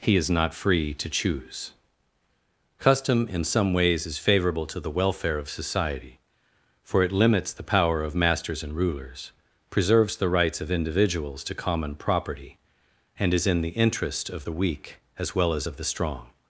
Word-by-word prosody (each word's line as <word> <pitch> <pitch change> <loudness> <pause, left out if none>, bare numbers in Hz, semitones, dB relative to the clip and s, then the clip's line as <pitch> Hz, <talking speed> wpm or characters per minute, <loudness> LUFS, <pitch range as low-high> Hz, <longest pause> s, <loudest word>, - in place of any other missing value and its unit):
He 105 - +4
is 90 -1 +2
not 80 -1 +1
free 80 -6 +1
to 75 - -5
choose. - - -3 1.1
Custom 135 -3 +3
in 85 -4 -3
some 95 +4 +2
ways 90 -2 +2
is 75 -2 -5
favorable 90 -4 +2
to 80 - -7
the 80 - -6
welfare 95 -1 0
of 75 0 -8
society, 75 - -4 0.6
for 95 - +2
it 90 - -1
limits 105 0 +3
the - - -14
power 85 -5 +3
of 75 +2 -5
masters 85 -2 +1
and 75 - -8
rulers, 75 -6 -4 0.4
preserves 105 +2 +4
the 95 -3 0
rights 85 -2 +2
of 80 +4 -5
individuals 80 -4 0
to - - -5
common 80 -4 -3
property, - - -3 0.6
and 90 -3 +1
is 90 -1 +2
in 90 -3 +3
the 80 0 -4
interest 115 0 0
of - - -9
the - - -6
weak 80 -3 -4 0.2
as - - -4
well 90 -3 +2
as 80 +2 -3
of 75 -4 -7
the 80 - -9
strong. 70 -7 -3
85 Hz, 175 wpm, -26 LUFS, 80-95 Hz, 1.1 s, He